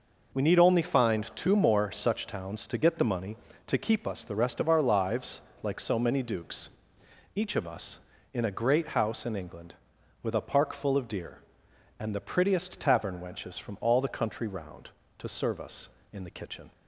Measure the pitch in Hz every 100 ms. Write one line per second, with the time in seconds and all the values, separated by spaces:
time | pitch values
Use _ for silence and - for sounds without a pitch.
0 | _ _ _ 139 147 175 180 180 - 139
1 | 117 110 104 - 185 208 143 104 104 -
2 | 120 107 - 98 95 107 - 123 156 -
3 | 127 92 95 110 - - - 131 - 220
4 | - 92 - 104 127 - 151 160 135 101
5 | 92 120 - - - - 107 - - 117
6 | 120 139 117 95 82 - - - _ _
7 | - - _ - 214 123 85 85 - -
8 | _ _ _ 127 113 98 120 151 156 127
9 | 110 123 120 104 90 85 85 - _ _
10 | _ _ 117 107 - 139 147 - 143 135
11 | 117 101 82 - - _ _ _ _ _
12 | 110 101 - - 185 180 - - 147 120
13 | 98 90 87 87 98 - - 101 117 123
14 | 131 - 113 - 113 95 82 - - _
15 | _ - 120 - 127 90 71 - - _
16 | _ 101 90 - 85 - 76 _